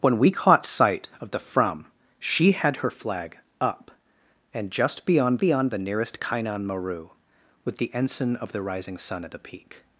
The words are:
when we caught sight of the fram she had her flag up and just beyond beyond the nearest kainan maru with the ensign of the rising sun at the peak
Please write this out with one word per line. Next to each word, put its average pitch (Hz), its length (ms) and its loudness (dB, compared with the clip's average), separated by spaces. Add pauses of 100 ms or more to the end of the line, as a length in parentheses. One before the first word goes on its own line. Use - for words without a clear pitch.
when 123 160 4
we 127 140 6
caught - 340 6
sight - 440 2 (100)
of 113 100 -12
the - 80 -6
fram 87 480 -2 (340)
she 185 340 2
had 143 240 0
her 123 120 -2
flag 90 480 -8 (220)
up - 320 -4 (600)
and 101 200 -6
just - 340 -2
beyond 127 340 4
beyond 135 300 2
the 110 100 -4
nearest 101 440 -4
kainan 107 500 -4
maru 92 440 -6 (540)
with 120 140 -6
the 120 180 -4
ensign 123 400 -2
of 113 160 -10
the 101 100 -4
rising 92 360 -6
sun 90 260 -6
at 90 100 -14
the - 80 -14
peak - 460 -20 (140)